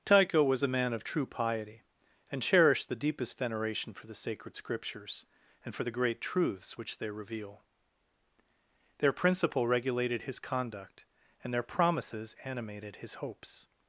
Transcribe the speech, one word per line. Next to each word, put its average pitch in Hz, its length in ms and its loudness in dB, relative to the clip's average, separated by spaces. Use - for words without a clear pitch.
Tycho 185 380 6
was 135 200 4
a 139 40 4
man 127 260 2
of 113 100 -4
true 143 220 -2
piety, 113 560 -4
and 139 100 -4
cherished 160 480 6
the 120 60 0
deepest 143 420 -2
veneration 110 560 -2
for - 140 -14
the 110 80 -12
Sacred - 400 -6
Scriptures, - 720 -6
and 117 100 -6
for - 80 -2
the 120 80 0
great 117 300 0
truths 127 580 -2
which - 200 -10
they 110 120 -4
reveal. 104 520 -8
Their 143 140 4
principle 165 540 2
regulated 123 560 0
his - 160 -8
conduct, 113 680 -6
and 123 100 -4
their 120 100 0
promises 147 800 0
animated 107 540 -8
his - 180 -10
hopes. - 520 -10